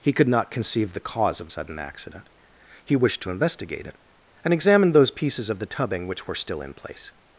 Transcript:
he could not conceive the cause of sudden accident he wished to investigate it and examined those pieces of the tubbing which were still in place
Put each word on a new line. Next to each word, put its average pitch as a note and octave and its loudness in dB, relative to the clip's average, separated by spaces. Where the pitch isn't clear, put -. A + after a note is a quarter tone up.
he C#3+ 2
could C#3 6
not A#2+ 2
conceive G#2+ -2
the G2 -8
cause G2 -2
of D#2+ -12
sudden D#2 -10
accident D2+ -14
he C#3+ 2
wished A#2+ 2
to F#2+ -6
investigate F2+ -4
it - -16
and F3 2
examined F#3 6
those C#3 8
pieces B2 -4
of G2 -4
the G#2 -6
tubbing F#2+ -4
which F#2 -8
were F2+ -6
still D#2+ -6
in C#2 -12
place - -16